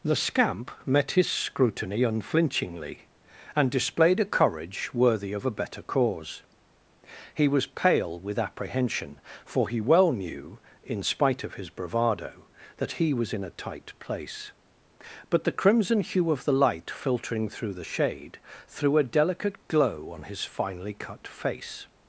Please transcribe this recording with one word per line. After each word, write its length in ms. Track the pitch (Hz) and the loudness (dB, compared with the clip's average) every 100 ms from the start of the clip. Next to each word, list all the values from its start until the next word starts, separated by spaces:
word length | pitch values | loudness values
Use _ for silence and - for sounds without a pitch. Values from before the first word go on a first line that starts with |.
The 120 | 151 | 0
scamp 560 | 147 - - 202 95 123 - | 0 0 2 2 0 -8 -8
met 280 | - 139 139 | 2 2 4
his 180 | 185 175 | 2 2
scrutiny 720 | - - - 123 - 95 104 | -2 -6 2 2 2 -4 0
unflinchingly, 1080 | 120 110 - 160 160 - 90 85 76 73 - _ _ - - | 2 0 0 2 2 0 -4 -6 -10 -10 -16 _ _ -20 -4
and 140 | - 135 | 0 2
displayed 500 | 131 - - 165 185 | 2 -2 4 4 4
a 60 | |
courage 720 | 196 - 139 80 87 - - | 0 4 4 2 -8 -8 -6
worthy 360 | 120 123 110 98 | 4 4 4 -2
of 140 | 104 | -2
a 60 | 123 | -2
better 320 | 107 87 - | -4 -6 -8
cause. 580 | - 139 120 87 80 - _ _ _ _ _ _ - - - | -2 2 2 0 -8 -14 _ _ _ _ _ _ -20 -20 -12
He 120 | - 147 | 0 4
was 280 | 139 - | 4 0
pale 440 | - 185 147 90 87 | 2 4 4 0 -6
with 200 | 98 104 | -4 -2
apprehension, 840 | 98 - 101 127 123 - 73 73 - - | -2 -4 -4 0 0 -2 -8 -14 -18 -20
for 240 | - 139 104 | -4 0 0
he 100 | 117 | 0
well 320 | 107 165 185 | 4 4 4
knew, 460 | 117 90 71 71 110 - - | 2 -4 -8 -12 -16 -20 -20
in 220 | - 110 | -6 -4
spite 400 | 95 - 139 131 | -4 0 0 0
of 100 | 92 | -6
his 160 | - 90 | -10 -12
bravado, 800 | - 87 113 117 98 73 - - - - - | -8 -4 0 2 0 -6 -12 -20 -20 -20 -6
that 160 | 135 | -6
he 200 | - 165 | 0 0
was 180 | 127 113 | 0 -2
in 120 | 104 | -4
a 80 | 92 | -6
tight 420 | - 104 78 - - | -8 -10 -10 -14 -18
place. 540 | - 101 73 - - _ _ _ _ _ - - - | -8 -6 -6 -12 -14 _ _ _ _ _ -20 -20 0
But 140 | 170 | 0
the 140 | - - | 0 4
crimson 440 | 190 233 190 220 | 4 4 4 0
hue 300 | - 185 165 | 2 0 0
of 140 | 143 | 0
the 80 | - | 2
light 360 | 135 135 85 - | 4 4 2 -8
filtering 580 | - 139 123 - 113 107 | -6 -2 -2 -2 -2 -2
through 260 | - 110 | -4 -6
the 100 | 90 | -6
shade 560 | 95 - 139 71 71 - - - - | -8 0 0 -2 -12 -18 -20 -20 -18
threw 280 | - 143 151 | 0 2 4
a 80 | |
delicate 640 | 131 151 165 175 202 - _ | 4 2 2 0 -4 -6 _
glow 440 | 156 127 78 78 | 2 2 0 -10
on 120 | 82 | -10
his 220 | 82 101 - | -10 -8 -8
finely 480 | - 98 90 98 | -4 -4 -4 -8
cut 340 | 104 - 104 - | -8 -12 -12 -14
face. 600 | - 139 127 - - - _ | -6 -6 -6 -12 -14 -18 _